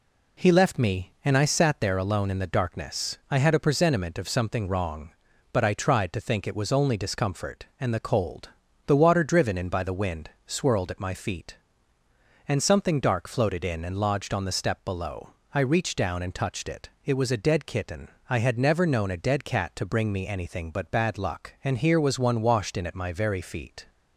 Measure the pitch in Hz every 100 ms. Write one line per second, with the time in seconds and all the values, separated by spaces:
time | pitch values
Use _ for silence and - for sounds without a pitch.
0 | _ _ _ - 180 175 190 - 113 92
1 | 90 _ 143 135 147 - 160 - 104 95
2 | 95 104 98 95 92 107 90 - - -
3 | - - _ 143 151 156 156 135 170 117
4 | 85 92 92 - 113 123 92 92 85 76
5 | 76 _ _ _ _ 123 110 104 - 123
6 | 92 113 - 110 107 101 101 139 143 104
7 | 101 - 107 - 87 - - _ 127 113
8 | - 113 87 - - _ _ _ - 143
9 | 165 170 147 170 120 90 90 92 95 92
10 | 101 80 73 _ - - 139 107 90 92
11 | 95 92 - 87 - - _ _ _ _
12 | _ _ _ _ - 143 - 202 190 147
13 | 123 92 - - 107 90 90 82 87 95
14 | 104 101 - 101 95 - 113 92 - 87
15 | 82 62 - _ _ 143 131 170 - -
16 | 98 87 90 - 92 - - - - _
17 | - 135 127 120 151 156 - 110 - 73
18 | 69 _ - 120 123 117 135 160 175 120
19 | 98 90 123 143 - 113 87 - 95 113
20 | 110 98 95 98 87 92 80 95 90 117
21 | 113 104 95 - - _ 135 127 160 165
22 | 143 127 123 117 110 117 92 104 85 95
23 | 90 85 107 95 - 87 64 - - _
24 | _